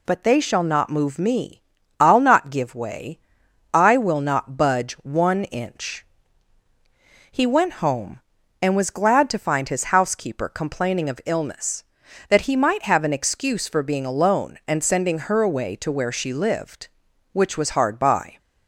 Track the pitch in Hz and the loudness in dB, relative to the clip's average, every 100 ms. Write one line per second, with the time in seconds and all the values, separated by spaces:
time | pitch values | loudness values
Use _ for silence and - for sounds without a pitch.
0 | - 180 226 285 - 196 170 151 - 151 | -2 -2 2 2 2 0 2 0 0 -2
1 | 143 139 196 247 147 - _ _ _ _ | -2 -2 -2 -2 -6 -14 _ _ _ _
2 | 156 220 277 226 139 135 120 120 117 - | 6 6 6 4 2 -6 -6 -8 -10 -10
3 | 110 165 _ _ _ _ _ 160 190 254 | -12 -16 _ _ _ _ _ 4 6 6
4 | 208 151 143 139 - 135 147 127 123 - | 2 0 0 -2 -4 0 2 2 -4 -10
5 | 135 151 175 190 202 - 117 - - - | -6 0 2 0 -4 -8 -10 -10 -12 -12
6 | _ _ _ _ _ _ _ _ _ _ | _ _ _ _ _ _ _ _ _ _
7 | _ _ _ - 254 277 359 - 160 127 | _ _ _ -2 2 2 0 -2 -2 -2
8 | 101 123 _ _ _ _ 185 196 190 - | -8 -16 _ _ _ _ 0 0 -2 0
9 | 208 254 294 208 - 139 135 110 - 185 | 4 4 2 -2 -2 -2 -2 -6 2 2
10 | 185 - - - 104 - 151 - 185 185 | 2 -4 -10 -8 -8 -6 -8 -2 -2 0
11 | 147 123 - 165 147 82 - - _ _ | -4 -6 -4 -4 -4 -8 -8 -10 _ _
12 | _ - - 202 - 262 285 415 - 170 | _ -20 0 0 2 0 2 0 0 2
13 | 151 139 - - 269 214 - 160 139 143 | 2 -2 -4 -4 -4 -4 -2 -4 -2 -4
14 | 131 135 180 180 73 - - 156 - 185 | -4 0 2 2 -4 -12 -4 -4 0 0
15 | 180 160 - 220 214 139 107 104 - 143 | 0 -4 -2 0 0 -2 -4 -6 -4 -2
16 | 120 - 131 127 208 170 - - - _ | -4 -4 -6 -4 -4 -4 -8 -20 -20 _
17 | _ _ _ 190 190 - 147 147 113 113 | _ _ _ -2 -2 -2 -2 0 0 2
18 | 139 110 - - _ _ | 2 2 -2 -20 _ _